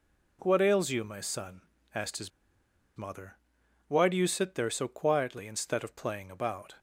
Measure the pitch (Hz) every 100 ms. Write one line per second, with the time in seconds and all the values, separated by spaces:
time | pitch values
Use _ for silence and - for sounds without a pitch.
0 | _ _ _ _ 180 185 196 202 143 127
1 | 104 101 - - 92 92 _ _ _ 113
2 | 104 - 98 _ _ _ _ _ _ -
3 | 98 95 95 - _ _ _ _ _ 147
4 | 185 185 180 - 185 - 117 - 127 -
5 | 151 151 127 120 107 110 - 120 113 -
6 | 120 104 95 92 120 95 - -